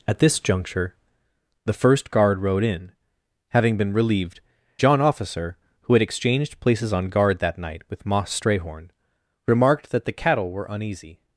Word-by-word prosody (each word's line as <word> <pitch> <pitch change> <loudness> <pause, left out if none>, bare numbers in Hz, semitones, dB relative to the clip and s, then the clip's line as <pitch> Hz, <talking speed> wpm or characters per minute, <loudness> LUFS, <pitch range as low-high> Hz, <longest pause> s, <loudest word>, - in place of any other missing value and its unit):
At - - -1
this 155 -1 +5
juncture 90 -2 -3 0.7
the - - +1
first 135 +2 +3
guard 100 -3 +3
rode 95 +1 0
in, 90 -5 -3 0.6
having 115 -2 +3
been 100 -1 -1
relieved, 100 -5 -1 0.4
John 140 +1 +5
Officer, 90 - -1 0.3
who 120 - +2
had 115 - +6
exchanged 130 +6 -1
places 115 -2 0
on 90 0 -1
guard 100 -1 +2
that 90 +1 -3
night 80 -1 -10
with - - -13
Moss 100 -1 -1
Strayhorn, 85 -6 -3 0.6
remarked 135 +5 +3
that 120 - -1
the - - -4
cattle 90 - 0
were 100 +2 -8
uneasy. 100 -6 -10
100 Hz, 160 wpm, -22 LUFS, 90-120 Hz, 0.7 s, had